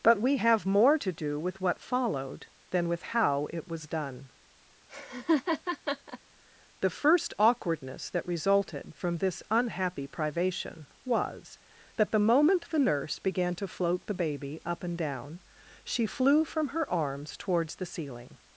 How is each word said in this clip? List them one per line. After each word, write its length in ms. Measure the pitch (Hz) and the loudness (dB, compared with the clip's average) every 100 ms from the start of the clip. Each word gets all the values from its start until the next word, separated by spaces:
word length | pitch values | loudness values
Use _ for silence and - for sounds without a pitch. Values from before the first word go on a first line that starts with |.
But 180 | - 220 | 6 4
we 160 | 247 | 4
have 300 | 269 226 220 | 2 4 2
more 320 | 175 196 247 302 | 4 6 6 4
to 160 | 190 | 0
do 280 | 160 147 147 | -4 -4 -2
with 200 | 175 - | -4 0
what 200 | 185 - | -2 -2
followed 680 | - 254 240 139 135 156 - _ _ | -2 -2 0 -2 -4 -10 -14 _ _
than 180 | 180 170 | -2 0
with 140 | 170 | -2
how 460 | - - 170 139 147 | -2 0 2 2 -2
it 160 | 170 - | -6 -6
was 200 | 165 151 | -10 -4
done. 420 | 160 143 127 135 _ _ _ _ _ _ - - 247 233 302 - 311 - 339 - - - - _ _ _ _ _ _ | -4 -4 -8 -14 _ _ _ _ _ _ -18 -12 -10 0 2 2 -4 -4 -6 -4 -6 -8 -18 _ _ _ _ _ _
The 80 | 190 | -2
first 440 | - 294 339 - - | 2 2 4 0 2
awkwardness 720 | 214 247 175 160 131 - - | 2 2 -2 -4 -6 -10 -6
that 160 | 175 - | -4 -2
resulted 680 | 170 196 202 202 143 - | -2 2 2 2 -8 -10
from 220 | - 175 170 | -6 -4 0
this 240 | 190 - - | -2 -4 -2
unhappy 580 | 226 247 156 185 - 135 | 0 0 -2 -4 -4 -8
privation 800 | - 151 151 185 180 - - 147 - | -4 -2 0 -2 -2 -8 -10 -18 -14
was, 520 | 254 226 107 95 - - _ - - - | -2 0 0 -6 -14 -20 _ -20 -12 0
that 140 | 208 | 2
the 80 | 214 | 4
moment 520 | 208 254 302 370 - | 6 6 6 4 0
the 80 | 311 | 0
nurse 400 | 240 147 147 - | 2 2 -2 -2
began 360 | 190 180 180 180 | -2 0 -2 -2
to 100 | 196 | -6
float 400 | - 175 180 - | -2 0 0 -2
the 80 | |
baby 460 | 185 165 143 139 151 | -2 -2 -2 -6 -8
up 180 | - 175 | -6 -4
and 140 | 180 165 | -4 -2
down, 440 | 156 131 120 170 - - - - | -2 -4 -8 -12 -16 -20 -20 -20
she 220 | - - 226 | -6 -2 -2
flew 360 | - 262 302 | 2 4 4
from 260 | 320 311 302 | 2 -2 -2
her 200 | 320 311 | -4 -2
arms 460 | 175 143 139 147 - | 0 -2 -4 -8 -8
towards 380 | - 175 160 | 0 0 0
the 100 | - | -6
ceiling. 540 | 175 - 143 120 123 139 _ | -8 -6 -8 -8 -12 -20 _